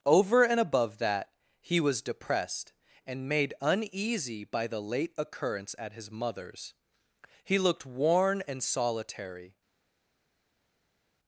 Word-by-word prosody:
Over 195 - +8
and 235 -1 +4
above 120 - +2
that, 100 -2 -1 0.3
he 175 0 +1
was 140 -6 +2
depressed - - -3 0.3
and 130 +1 -7
made 150 -2 +2
uneasy 190 - -1
by 115 +2 -3
the 110 -2 -5
late 120 +10 -3
occurrence 100 -9 -5
at 105 -1 -9
his 110 -2 -12
mother's. 110 0 -7 0.7
He 195 +1 +3
looked 180 -5 +2
worn 170 +9 +3
and 130 -3 -5
solitary. 100 -7 -3
130 Hz, 115 wpm, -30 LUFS, 110-180 Hz, 0.7 s, Over